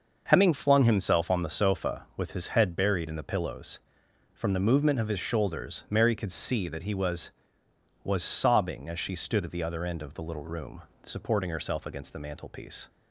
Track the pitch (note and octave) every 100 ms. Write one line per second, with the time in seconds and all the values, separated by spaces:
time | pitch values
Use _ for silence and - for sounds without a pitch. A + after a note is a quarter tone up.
0 | _ _ - E3 G3 C#3+ - C#3 A#2+ G#2
1 | - F2 E2 F2+ E2+ - G2 F#2+ C#2 -
2 | - - F#2 F#2+ - A#2 G2+ F2 G2+ F#2+
3 | D#2+ D#2+ - F#2 D#2+ B1 - - _ _
4 | _ _ _ _ G#2+ F#2+ G2+ C#3 D3 C3
5 | G#2+ G2 - A2+ G2+ D#2+ A#1+ - - G#2+
6 | A#2 A2+ G2 - - A#2+ F2 D#2 G2 G2
7 | F#2+ E2+ - _ _ _ _ _ _ _
8 | - F#2+ - - B2+ A#2 F2 A#1+ D2 E2+
9 | - F2+ - A2 E2+ E2+ E2 E2 F2 E2
10 | D2 C#2 E2 D#2 D2 E2 B1+ A#1 - _
11 | - G2+ - G#2+ F#2 D#2+ - D#2+ D2 C#2+
12 | C#2 D#2 D2 D2 D2+ - A1 - - _
13 | _